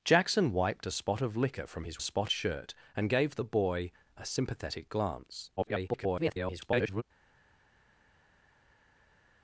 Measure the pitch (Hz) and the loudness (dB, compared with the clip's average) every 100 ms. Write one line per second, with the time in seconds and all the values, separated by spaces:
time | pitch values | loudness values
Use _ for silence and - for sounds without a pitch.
0 | - 170 190 - 165 90 92 - 92 - | 8 6 6 2 4 4 2 0 -6 -4
1 | - 107 127 110 135 117 73 - 82 78 | -2 0 0 0 -2 -2 -8 -8 -8 -8
2 | - - 104 - 101 71 - - - - | -4 -2 -2 0 0 -2 -8 -18 -8 -2
3 | 104 127 147 - 117 110 95 87 87 _ | 2 2 2 -2 0 2 2 0 -4 _
4 | _ - - - 127 - - - 80 107 | _ -14 -6 -2 -2 -4 -6 -8 -4 0
5 | 101 64 - - - - 92 92 92 123 | 0 -2 -10 -16 -10 -6 -2 -2 -2 -2
6 | 98 90 160 - 90 87 - 117 92 98 | 0 0 -2 -2 -4 -6 0 2 2 -2
7 | - _ _ _ _ _ _ _ _ _ | -6 _ _ _ _ _ _ _ _ _
8 | _ _ _ _ _ _ _ _ _ _ | _ _ _ _ _ _ _ _ _ _
9 | _ _ _ _ | _ _ _ _